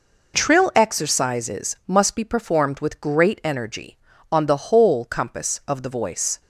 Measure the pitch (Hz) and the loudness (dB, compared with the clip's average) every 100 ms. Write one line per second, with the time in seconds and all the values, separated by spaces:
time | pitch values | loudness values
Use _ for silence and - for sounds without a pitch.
0 | _ _ _ - - 330 381 226 220 - | _ _ _ -4 2 4 4 2 2 0
1 | 147 - 127 123 120 101 - - - 190 | -2 -2 0 -2 -6 -8 -8 -10 0 2
2 | 196 - 220 233 - 160 139 139 151 - | 2 -4 -4 -6 0 0 0 -2 -6 -4
3 | 151 147 175 - 156 135 113 - - _ | -2 2 2 2 -6 -6 -8 -10 -16 _
4 | _ _ _ 160 151 143 - 226 220 127 | _ _ _ 0 2 -2 2 4 4 2
5 | 120 - 120 - - - - 135 131 127 | -4 -6 -6 -6 -8 -8 -6 -6 -4 -4
6 | 98 78 - - | -6 -4 -6 -6